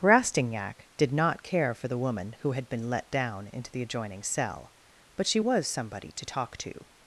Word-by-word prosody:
Rastignac 150 - +5
did 150 -3 +5
not 160 0 +3
care 155 -10 +2
for 130 - -5
the 125 -1 -2
woman 115 -4 -2
who 145 -2 0
had 130 -1 -4
been 120 -2 -4
let 120 -2 -2
down 115 -7 -1
into 125 -2 -9
the 125 - -3
adjoining 110 -5 -6
cell, - - -1 0.4
but 190 - 0
she 220 - +6
was 220 - +4
somebody 120 -5 -4
to - - -7
talk - - -4
to. - - -9
125 Hz, 195 wpm, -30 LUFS, 115-155 Hz, 0.4 s, she